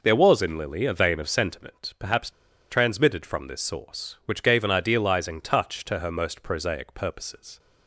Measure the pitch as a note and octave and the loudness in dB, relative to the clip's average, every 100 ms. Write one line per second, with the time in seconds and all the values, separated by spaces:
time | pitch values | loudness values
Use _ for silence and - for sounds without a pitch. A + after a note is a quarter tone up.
0 | A2+ A2+ G3 D3+ F2+ D#2+ D2 D#2 C3 F2+ | 4 6 6 6 2 -4 -6 -4 -4 2
1 | F2+ D#2+ D2+ - G2 - - _ - - | 2 2 -2 0 -2 -4 -20 _ -18 -12
2 | G2 A#2+ - _ _ _ _ - A#2+ G#2 | -2 -2 -2 _ _ _ _ 2 2 4
3 | D3 E2+ - D#2 C2+ C2 - D#2 - - | 2 2 -6 -8 -8 -8 -8 -8 -10 -16
4 | - - - G#2 B2+ A#2+ G#2 F#2 G#2 A#2 | -16 -14 -8 0 4 4 4 2 2 2
5 | G2+ F#2 E2+ D#2+ - C3 - - - F#2 | 2 0 -2 -10 -2 -2 0 -10 -6 -4
6 | E2+ E2 E2 - - E2 E2+ D2+ B1 - | -4 -4 -4 -6 -6 -4 -4 -6 -10 -8
7 | F#2 - - - - - _ _ | -8 -8 -14 -16 -20 -20 _ _